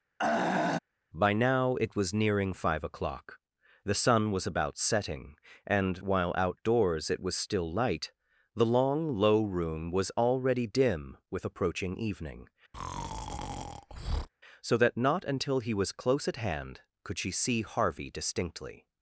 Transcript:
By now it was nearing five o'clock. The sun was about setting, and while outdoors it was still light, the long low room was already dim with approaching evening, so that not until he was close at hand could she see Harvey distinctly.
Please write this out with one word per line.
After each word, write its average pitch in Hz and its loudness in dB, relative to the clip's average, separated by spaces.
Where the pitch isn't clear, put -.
By 101 4
now 127 2
it 113 -2
was 98 0
nearing 104 2
five 80 -2
o'clock. 76 -8
The 98 0
sun 110 4
was 92 -2
about 80 -2
setting, 76 -4
and 95 2
while 95 0
outdoors 92 2
it 90 0
was 90 -4
still 85 -2
light, 98 -2
the 113 4
long 135 2
low 107 4
room 85 -2
was 92 0
already 123 2
dim 95 0
with 92 -6
approaching 90 -2
evening, 76 -6
so - 2
that 117 4
not 135 2
until 135 0
he 113 -2
was 98 0
close 135 0
at 175 -2
hand 76 -4
could - -6
she 95 -4
see 113 -2
Harvey 82 -2
distinctly. - -6